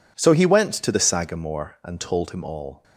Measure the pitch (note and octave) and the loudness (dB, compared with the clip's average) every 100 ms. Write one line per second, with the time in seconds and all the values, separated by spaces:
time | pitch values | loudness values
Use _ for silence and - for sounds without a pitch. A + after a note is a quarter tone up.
0 | _ - - D#3 F#3 G3+ G#3+ - - G2+ | _ 2 4 6 6 4 4 -2 -2 0
1 | - F2+ E2+ E2+ D#2+ D2+ D2+ _ F2 F2 | 0 0 -4 -6 -6 -6 -8 _ -12 -12
2 | - F2+ E2+ F#2+ D2 D#2 C#2 - _ | -4 -4 -4 -8 -10 -10 -12 -14 _